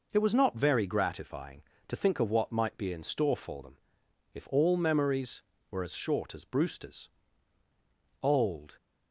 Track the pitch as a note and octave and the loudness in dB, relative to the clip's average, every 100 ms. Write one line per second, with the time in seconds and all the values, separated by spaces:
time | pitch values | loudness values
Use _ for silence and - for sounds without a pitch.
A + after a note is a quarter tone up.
0 | _ G#3 G#3 A3+ C4+ A#2 D3 B2+ G2 G#2 | _ 2 4 4 4 4 2 2 2 0
1 | F#2 E2 - C#2+ C#2 C#2+ - _ - - | 0 -2 -10 -10 -12 -16 -20 _ -8 0
2 | G3 - A2 A2 - A2+ A2+ - F#2+ E2+ | 0 2 2 2 0 0 -2 -2 -4 -4
3 | - - D3 B2+ - D2 C2+ - _ _ | -6 0 0 0 -4 -10 -12 -20 _ _
4 | _ _ _ - - C#3 E3 F3+ E3 D3+ | _ _ _ -16 0 2 4 4 2 2
5 | C#3+ C3+ B2+ - _ _ _ F#2+ F2 - | 2 0 -4 -10 _ _ _ -6 -4 -6
6 | - C#3 E2 D2+ - C3 E3+ - C#2+ - | -2 -2 -2 -12 -4 -2 -2 -4 -12 -14
7 | - _ _ _ _ _ _ _ _ _ | -16 _ _ _ _ _ _ _ _ _
8 | _ _ C#3 C#3+ A2 D#2 D2 - _ _ | _ _ 2 2 2 -2 -12 -20 _ _
9 | _ | _